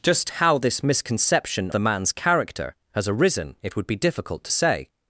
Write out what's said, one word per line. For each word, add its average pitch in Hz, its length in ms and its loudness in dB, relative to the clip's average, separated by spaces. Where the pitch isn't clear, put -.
Just - 380 0
how 165 160 4
this 127 240 0
misconception 120 880 0
the 107 80 0
man's 101 340 0
character 120 640 -2
has 101 160 0
arisen 101 540 0
it - 120 -6
would 101 120 -2
be 110 80 -2
difficult - 480 -2
to - 100 -6
say. 95 380 0